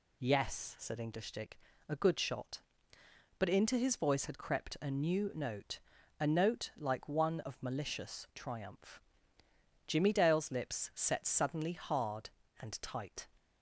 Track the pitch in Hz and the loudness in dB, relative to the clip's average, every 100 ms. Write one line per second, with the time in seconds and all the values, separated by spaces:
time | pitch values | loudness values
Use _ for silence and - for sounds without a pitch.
0 | _ _ 127 139 139 - - - - 117 | _ _ 2 2 2 -4 -10 -12 -8 -6
1 | 117 110 - - 107 - - _ - 151 | -6 -6 -8 -8 -10 -14 -20 _ -8 2
2 | 190 - - 113 - - _ _ _ - | 4 4 -2 -4 -6 -16 _ _ _ -20
3 | - - _ _ 180 196 220 247 254 - | -20 -20 _ _ 2 4 4 4 2 2
4 | 147 139 - 143 - 151 - - 143 135 | 4 4 0 -8 -2 -2 -2 -6 -2 0
5 | 156 185 208 - 135 104 - - _ - | 2 2 0 -2 -4 -4 -10 -14 _ -20
6 | _ _ 147 160 196 240 - - 143 131 | _ _ 2 6 4 2 -8 -4 -2 -2
7 | - 147 160 165 143 - 127 135 147 - | 0 0 2 0 -6 -6 -4 -2 -4 -6
8 | 95 - - - 131 117 101 - - - | -8 -10 -12 -10 -8 -6 -8 -12 -20 -20
9 | _ _ _ _ _ _ _ _ - 160 | _ _ _ _ _ _ _ _ -2 4
10 | 196 208 170 156 - 127 - - - - | 4 6 6 6 2 -4 -4 -6 -8 -4
11 | - - - - 143 160 160 175 - 147 | -2 -2 -2 0 0 0 -4 -4 -2 0
12 | 110 107 - _ _ _ 113 - - 123 | 0 -4 -10 _ _ _ -10 -8 -6 -6
13 | 98 - - _ _ _ | -6 -12 -16 _ _ _